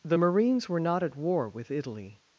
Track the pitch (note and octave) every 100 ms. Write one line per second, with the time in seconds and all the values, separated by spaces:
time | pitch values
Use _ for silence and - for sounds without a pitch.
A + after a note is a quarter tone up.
0 | E3 E3+ F3 F#3+ A#3+ B3+ - E3+ E3+ F3
1 | E3+ C#3 D#3+ F3+ A2+ G#2+ A#2 C#3+ C#3 G#2+
2 | G2 G#2 _